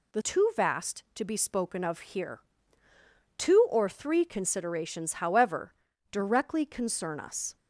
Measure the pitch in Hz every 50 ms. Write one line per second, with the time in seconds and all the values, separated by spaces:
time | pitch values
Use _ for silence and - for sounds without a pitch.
0 | _ _ _ 208 - - - 359 403 453 415 - 196 160 131 151 - - - -
1 | _ _ _ - 226 180 220 196 - - - 196 180 170 - 180 180 170 170 -
2 | - - - 196 175 143 117 - _ _ _ _ _ _ _ _ _ _ _ _
3 | _ _ _ _ _ _ _ - - - 370 427 480 - 240 226 208 190 - -
4 | - 285 320 339 349 - - 202 190 - - 190 165 175 170 160 165 - - 170
5 | 165 160 - - 175 170 180 226 247 202 165 - - - _ _ _ _ _ _
6 | _ _ - 202 202 196 233 254 285 - - 320 302 - - - 240 226 - -
7 | 190 160 151 143 - - - - - - - _ _